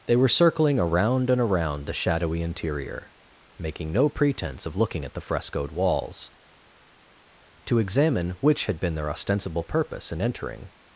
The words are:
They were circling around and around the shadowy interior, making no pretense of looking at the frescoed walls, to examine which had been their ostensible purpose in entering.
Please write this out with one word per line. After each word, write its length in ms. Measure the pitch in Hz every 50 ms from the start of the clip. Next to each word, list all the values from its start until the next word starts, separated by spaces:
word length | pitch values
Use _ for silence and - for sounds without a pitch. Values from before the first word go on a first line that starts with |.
| _
They 100 | - 117
were 120 | 123 131
circling 520 | 127 - - 170 165 - - 156 147 143 120
around 500 | 90 82 80 87 98 117 127 131 127 123
and 100 | 127 123
around 460 | 120 104 95 87 82 78 73 73 73
the 80 | - -
shadowy 480 | - - 104 82 82 85 80 80 85
interior, 680 | 82 85 82 - - 80 73 71 67 65 62 - - - - - - - - - - _ -
making 340 | - 85 80 78 - 80 78
no 180 | 80 107 143 147
pretense 560 | - - 147 143 135 - - 73 67 65 -
of 120 | 82 76
looking 280 | 92 110 - - 82 69
at 100 | - -
the 60 | 85
frescoed 520 | - - 78 71 - - - 76 71 73
walls, 600 | 73 80 95 92 78 71 - - - - - - - - - - - - - - - - - - - _ - _ _ _ _ _ - - - - - - -
to 120 | - 123 117
examine 580 | 107 92 95 127 151 160 135 92 87 90 90 -
which 260 | - 147 147 - -
had 140 | - 90 80
been 140 | - 87 80
their 160 | 78 76 76
ostensible 520 | 71 - - - 101 101 - 92 80 82
purpose 480 | 82 - - 160 151 - - - - -
in 100 | 85 80
entering. 500 | 95 123 123 - - 60 57 - - - _ _ _ - -